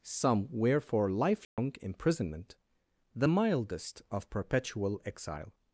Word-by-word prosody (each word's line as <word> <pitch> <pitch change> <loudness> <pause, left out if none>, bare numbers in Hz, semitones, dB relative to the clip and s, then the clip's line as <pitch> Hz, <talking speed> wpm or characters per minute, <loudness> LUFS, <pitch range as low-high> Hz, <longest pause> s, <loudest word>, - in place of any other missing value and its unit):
Some 115 -8 +2
were 120 +6 +3
for 105 -7 +1
lifelong 140 - 0
imprisonment; 95 - -2 0.6
the 135 +4 +3
mildest 160 - +1
of - - -5
perpetual 105 -6 -1
exile. - - -9
115 Hz, 105 wpm, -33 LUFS, 100-150 Hz, 0.6 s, were